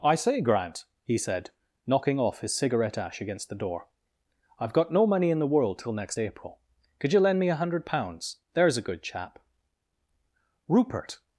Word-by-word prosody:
"I 150 +1 +6
say, 245 - +1
Grant," 90 - 0 0.2
he - - 0
said, - - -4 0.3
knocking 135 +2 +2
off - - 0
his 110 - -2
cigarette 115 -5 0
ash 105 - -6
against 100 0 -7
the 105 +1 -10
door, 85 -4 -5 0.7
"I've 115 0 -5
got 165 0 +3
no 200 +6 +6
money 190 -5 +3
in 165 - +2
the 145 -2 0
world 145 -11 +3
till 115 - -6
next 105 +1 -5
April. 110 - -7 0.4
Could 140 - -1
you 205 - +7
lend 195 -1 +5
me 185 -1 +2
a 165 -2 0
hundred 170 -1 -2
pounds? 90 - -4 0.2
There's 170 -6 +5
a 115 - -6
good - - -6
chap." - - -9 1.3
Rupert 235 +7 +1
140 Hz, 185 wpm, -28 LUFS, 110-175 Hz, 1.3 s, you